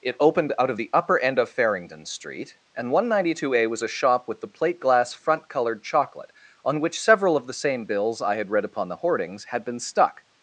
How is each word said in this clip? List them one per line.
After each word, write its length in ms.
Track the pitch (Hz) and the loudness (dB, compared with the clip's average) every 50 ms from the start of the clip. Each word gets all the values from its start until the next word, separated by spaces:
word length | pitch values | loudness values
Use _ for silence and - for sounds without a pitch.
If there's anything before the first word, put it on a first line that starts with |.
It 140 | - 127 123 - | -6 -6 0 4
opened 340 | 147 156 156 180 156 143 - | 4 4 4 4 -2 0 0
out 140 | - 127 131 | 0 0 0
of 80 | 117 | 0
the 140 | 104 113 - | -4 -4 0
upper 260 | - 160 165 - 185 - | 0 0 2 2 0 2
end 220 | 123 131 135 123 | 2 2 2 2
of 80 | 117 - | 0 0
Farringdon 560 | - - 120 110 101 92 87 78 80 78 78 | 0 0 0 0 0 -2 -6 -14 -18 -16 -14
Street, 520 | - - - - 76 67 78 127 - - _ _ _ _ | -14 -14 -12 -12 -14 -12 -12 -12 -14 -16 _ _ _ _
and 160 | - 120 120 | -8 -4 0
one 160 | 135 175 233 240 | 0 0 2 2
ninety 300 | 220 202 180 170 156 - | 0 0 0 -2 -2 -2
two 160 | 156 139 127 | -2 0 2
A 120 | 117 113 | 2 2
was 160 | 113 117 107 | 2 0 -4
a 60 | 117 107 | -4 -6
shop 400 | - - - 131 123 123 - - | -4 0 2 2 2 2 0 -6
with 120 | 104 - | -8 -8
the 60 | - | -10
plate 320 | 107 - - 160 175 170 - | -16 -6 -2 -2 -2 -2 0
glass 340 | - 131 127 123 123 123 | 2 4 4 4 2 0
front 360 | - - _ 160 156 156 - _ | -6 -6 _ 0 0 0 -2 _
coloured 340 | - 139 120 117 113 104 | -4 -2 -2 -2 -2 -4
chocolate, 480 | - - - 151 135 - - - - _ _ _ - - _ _ - | -8 0 0 0 0 0 -8 -16 -18 _ _ _ -20 -20 _ _ -4
on 140 | 127 143 156 | -2 -2 0
which 220 | 151 170 - - | -2 -2 -4 0
several 360 | - - 220 196 196 185 160 | 4 4 4 6 6 2 2
of 120 | 143 123 127 | 2 0 -4
the 40 | |
same 320 | 127 - - 147 131 123 110 | -10 -4 -2 -2 -2 -2 -4
bills 380 | 101 104 101 101 113 117 - | -2 -2 0 0 0 -2 -2
I 140 | - 101 104 | -2 -2 -2
had 120 | 110 104 95 | -2 -2 0
read 160 | 107 104 101 | 0 0 0
upon 220 | 101 - 110 95 | -2 -6 -6 -6
the 120 | 90 87 - | -6 -6 -4
hoardings 480 | - 175 165 110 90 85 95 107 - | 0 0 0 0 -2 -6 -8 -14 -12
had 180 | - 123 120 110 | -6 -6 -6 -6
been 160 | 123 120 120 | -6 -8 -8
stuck. 420 | - - - 208 175 - - - _ _ _ _ | -10 -4 4 4 4 4 2 -10 _ _ _ _